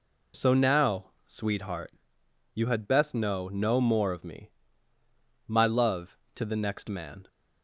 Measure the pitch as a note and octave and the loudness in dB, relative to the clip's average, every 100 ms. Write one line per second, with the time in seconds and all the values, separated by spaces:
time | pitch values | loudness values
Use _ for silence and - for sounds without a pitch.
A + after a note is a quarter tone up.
0 | _ _ _ - C3 C3 C3 D3 C3 F#2+ | _ _ _ 0 2 4 4 4 2 0
1 | - _ _ - G#2+ G2+ G2 E2+ - _ | -8 _ _ -6 -2 -2 -4 -8 -8 _
2 | _ _ _ _ _ - A#2 A2+ G#2 C3 | _ _ _ _ _ -4 -2 -2 2 2
3 | D3+ A#2+ G#2+ G2 F#2 G2 G#2+ B2 A#2+ A2 | 2 -2 -2 -2 -4 -2 0 2 2 2
4 | G2+ F2+ F2 - - _ _ _ _ _ | 0 -2 -8 -14 -16 _ _ _ _ _
5 | _ _ _ _ - A2+ A2+ A#2 A#2 F2+ | _ _ _ _ -2 2 4 4 0 0
6 | F2 _ _ - A2 G#2+ G#2 G2+ - G2 | -8 _ _ -8 -4 -2 -2 -4 -8 -8
7 | D#2 G2 G2 _ _ _ | -8 -14 -18 _ _ _